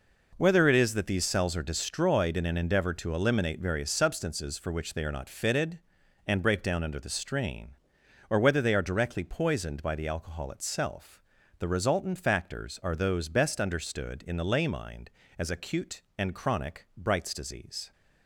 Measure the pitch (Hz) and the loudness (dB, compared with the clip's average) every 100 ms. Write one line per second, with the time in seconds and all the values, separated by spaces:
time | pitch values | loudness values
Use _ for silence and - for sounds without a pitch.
0 | _ _ _ - 175 185 156 127 117 110 | _ _ _ 2 6 8 8 8 6 2
1 | 95 95 - 101 90 82 78 80 - - | 0 0 2 2 2 0 -2 -4 -4 0
2 | 180 135 85 85 85 85 85 98 90 82 | 4 4 4 2 0 0 2 2 2 -2
3 | 87 80 107 117 85 - 90 78 73 - | -2 0 2 2 0 -2 -2 -2 -2 2
4 | 160 - 85 - 73 - 90 82 80 - | 0 0 -6 -6 -8 -6 -4 -4 -4 -4
5 | 76 73 65 - 110 131 165 170 _ _ | -4 -6 -10 -2 0 0 -2 -6 _ _
6 | _ _ - 98 110 101 98 87 82 71 | _ _ -2 2 2 2 0 0 -2 -4
7 | 67 - - 139 107 58 57 - _ _ | -6 -8 -4 -4 -4 -6 -14 -20 _ _
8 | _ - - 107 127 143 117 104 87 95 | _ -20 0 4 6 6 4 2 2 0
9 | 120 - 87 - 165 135 87 71 80 78 | 0 -2 -8 -2 0 0 -4 -4 -4 -2
10 | 78 80 - 80 67 - - - 131 50 | -2 -4 -6 -8 -8 -8 -6 -4 -4 -6
11 | - - _ _ _ _ 87 90 110 175 | -18 -20 _ _ _ _ 0 2 2 2
12 | 185 185 127 98 - 58 57 - 90 80 | 0 -2 0 0 -2 -10 -10 -6 -4 0
13 | 95 90 78 95 151 - 98 85 - - | 2 2 0 0 0 0 -2 -2 -4 -8
14 | 62 65 - 85 87 127 165 71 57 57 | -8 -10 -6 -4 0 0 0 -4 -8 -14
15 | 60 _ _ - 82 85 - 165 - - | -18 _ _ -8 -6 -6 -4 -4 -4 -14
16 | _ - 95 90 143 104 69 - _ - | _ -4 -4 -2 -2 -2 -4 -10 _ -6
17 | 92 92 - - 69 62 - - - _ | 0 0 0 -10 -10 -12 -12 -12 -12 _
18 | _ _ | _ _